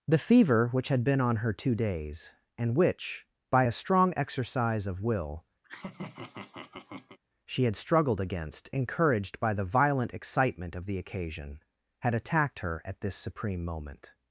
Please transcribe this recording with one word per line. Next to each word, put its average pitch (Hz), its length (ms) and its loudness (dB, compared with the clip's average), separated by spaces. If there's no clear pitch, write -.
The 156 100 4
fever 147 540 6
which 127 180 0
had 127 140 2
been 139 180 4
on 120 160 2
her 110 160 0
two 123 220 0
days, 82 580 -4
and 117 180 0
which, - 520 0
by 131 140 6
a 120 80 2
strong 185 440 2
exercise 117 720 -2
of 92 160 -6
will, 85 420 -2
she - 180 -2
had 110 120 0
struggled 143 440 2
against 87 480 -6
encouraged 131 720 0
by 110 140 0
the 101 100 -2
violent 127 480 2
excitement 90 640 -2
of 90 80 -8
the 98 140 -4
occasion 78 640 -8
had 120 140 0
attacked 143 440 -2
her 82 260 -4
at - 160 -10
this 101 160 -4
supreme 92 480 -6
moment. 78 480 -8